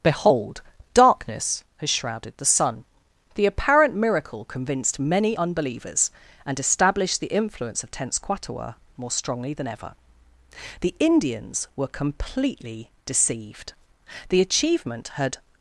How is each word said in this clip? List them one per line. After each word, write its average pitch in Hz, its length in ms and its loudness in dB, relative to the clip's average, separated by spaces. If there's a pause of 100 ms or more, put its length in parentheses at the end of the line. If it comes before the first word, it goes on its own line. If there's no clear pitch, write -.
Behold, 147 580 2 (320)
darkness - 680 4 (140)
has 151 120 -6
shrouded 113 480 -6
the 139 80 -12
sun.' 120 400 2 (500)
The 202 100 4
apparent 285 500 4
miracle 185 480 0
convinced 131 560 -4
many 196 380 2
unbelievers 160 760 -2 (360)
and 139 120 -4
established 185 640 2
the 165 60 -4
influence 175 560 -2
of - 80 -16
Tenskwatawa 120 880 -6 (200)
more 123 140 -8
strongly 127 420 -4
than 143 140 -6
ever. - 260 -10 (880)
The 180 160 0
Indians 170 800 2
were 135 140 -4
completely 143 1080 -4
deceived. - 760 -4 (560)
The 185 100 4
achievement 185 760 0
had 135 240 -2 (220)